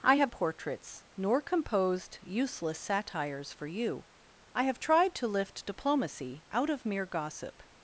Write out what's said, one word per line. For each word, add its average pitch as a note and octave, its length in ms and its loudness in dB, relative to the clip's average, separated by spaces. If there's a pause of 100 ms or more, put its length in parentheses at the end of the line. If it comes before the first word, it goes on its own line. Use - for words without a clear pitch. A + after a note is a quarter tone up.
I C4 120 6
have C#4+ 180 4
portraits - 760 -4 (120)
nor G#3 260 2
composed F#3+ 800 0
useless F3+ 580 -2
satires D3 720 -4
for - 160 -10
you; F3+ 380 -4 (500)
I B3+ 80 2
have C4 160 0
tried F4 360 6
to A#3+ 120 -2
lift G3 380 -2
diplomacy F3+ 880 -2
out C#4 180 2
of C#4+ 160 -4
mere G3 200 0
gossip. - 560 -6 (220)